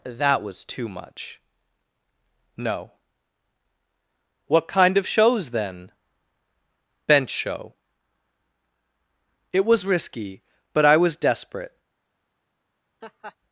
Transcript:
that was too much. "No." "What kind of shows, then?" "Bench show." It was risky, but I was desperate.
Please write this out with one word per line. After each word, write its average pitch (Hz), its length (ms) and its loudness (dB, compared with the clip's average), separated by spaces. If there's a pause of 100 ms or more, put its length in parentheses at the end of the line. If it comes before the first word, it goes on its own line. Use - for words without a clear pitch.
that 127 380 -2
was 98 220 -8
too 117 260 -8
much. - 520 -14 (1160)
"No." 107 340 -6 (1600)
"What 156 200 2
kind 185 300 2
of 190 100 0
shows, 220 440 2
then?" 95 400 -6 (1160)
"Bench 143 220 4
show." - 460 -6 (1800)
It 196 140 2
was 220 200 4
risky, 117 580 -4 (300)
but 151 120 4
I 147 120 8
was 170 180 2
desperate. - 600 -2 (1700)